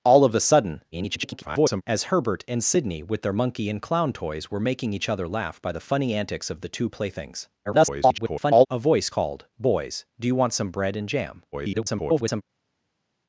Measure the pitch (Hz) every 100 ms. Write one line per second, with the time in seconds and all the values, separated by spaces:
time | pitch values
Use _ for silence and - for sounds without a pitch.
0 | 123 139 135 107 - 151 101 76 _ 82
1 | 98 - - - - 78 151 101 - 110
2 | - 185 117 92 - 120 - 180 123 80
3 | 82 107 104 101 127 - 104 104 - 165
4 | 156 - 82 78 - 104 120 127 120 98
5 | - 101 87 107 87 - 92 85 - 139
6 | 131 104 101 82 - 82 - - 113 -
7 | 104 92 71 - - _ - - - 69
8 | 127 - 110 76 147 117 135 127 131 127
9 | - - 78 71 - _ 123 92 65 -
10 | - - 120 127 123 - 101 98 98 104
11 | 104 139 80 90 _ 71 73 98 107 104
12 | 73 151 113 113 _ _ _ _ _ _
13 | _ _